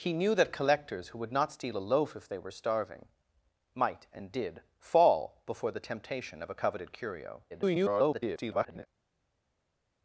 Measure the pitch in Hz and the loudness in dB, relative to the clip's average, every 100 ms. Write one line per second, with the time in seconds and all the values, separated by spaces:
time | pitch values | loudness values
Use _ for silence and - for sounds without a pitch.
0 | 180 165 196 214 156 - 139 143 - 95 | 0 2 2 4 4 4 4 4 2 -8
1 | 87 113 113 135 151 - 127 104 98 135 | -8 -8 -2 0 0 -2 -6 -4 2 2
2 | 147 104 - 95 92 - 117 110 98 - | 2 -4 -10 -10 -10 -6 0 0 -2 -10
3 | - _ _ _ _ _ _ 127 120 85 | -18 _ _ _ _ _ _ 0 0 0
4 | - - 95 127 95 82 _ _ - 165 | -16 -14 -8 -4 -6 -8 _ _ 4 8
5 | 170 82 60 _ - 113 117 107 - 113 | 8 6 -2 _ -10 -4 -4 -6 -8 -10
6 | - 131 - 78 85 98 110 98 87 - | -6 -8 -8 -10 -10 -2 -2 -2 -12 -10
7 | 117 87 53 53 _ 85 196 175 202 202 | -8 -8 -10 -14 _ -2 0 2 2 4
8 | 147 143 113 85 117 101 - 85 - _ | 2 2 -2 -2 -2 -2 -4 -8 -16 _
9 | _ _ _ _ _ _ _ _ _ _ | _ _ _ _ _ _ _ _ _ _